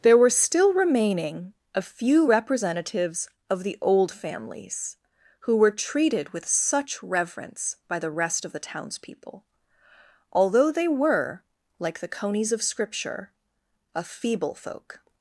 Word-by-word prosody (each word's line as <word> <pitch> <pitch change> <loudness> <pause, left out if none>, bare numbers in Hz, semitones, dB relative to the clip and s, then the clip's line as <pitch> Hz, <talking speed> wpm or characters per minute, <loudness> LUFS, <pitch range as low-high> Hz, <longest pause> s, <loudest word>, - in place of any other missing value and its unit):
There 230 0 +9
were 245 +1 +7
still 350 +10 +5
remaining 205 - 0 0.2
a 195 - +1
few 275 - +3
representatives 180 - 0 0.2
of 190 -1 -2
the 200 -2 -5
old 190 -2 +4
families, - - -9 0.4
who 230 -2 +1
were 215 -1 +7
treated 295 +9 -1
with - - -10
such 285 -1 +2
reverence 175 -2 -4
by 175 - -3
the 160 -1 -5
rest 165 +1 -1
of - - -12
the - - -8
townspeople, - - -12 0.9
although 230 - +4
they 335 +2 -1
were, 300 -1 +1 0.4
like 165 -2 -5
the 175 - -8
conies 210 +4 -3
of 230 -2 -1
Scripture, 215 -3 -4 0.6
a - - -4
feeble 230 -3 -4
folk. - - -14
215 Hz, 135 wpm, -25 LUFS, 180-265 Hz, 0.9 s, There